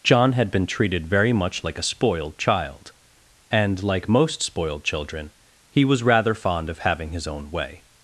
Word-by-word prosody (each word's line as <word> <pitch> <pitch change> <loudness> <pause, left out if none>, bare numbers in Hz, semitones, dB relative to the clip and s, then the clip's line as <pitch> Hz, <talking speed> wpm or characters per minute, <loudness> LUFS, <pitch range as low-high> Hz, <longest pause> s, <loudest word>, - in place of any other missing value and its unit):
John 130 -1 +6
had 120 -4 +1
been 95 -1 0
treated 90 -4 -1
very 100 +7 +3
much 95 -5 -1
like - - -6
a - - -8
spoiled 75 +1 -1
child, - - -2 0.6
and, 100 -3 +2
like 95 -1 -2
most 155 +7 +3
spoiled 80 - -3
children, 75 0 -5 0.4
he 140 -1 +4
was 135 -3 +2
rather 115 -2 +4
fond 90 -7 -3
of 85 - -9
having 80 -1 -2
his 85 -3 -7
own 75 -1 -9
way. - - -7
95 Hz, 180 wpm, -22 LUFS, 80-115 Hz, 0.6 s, John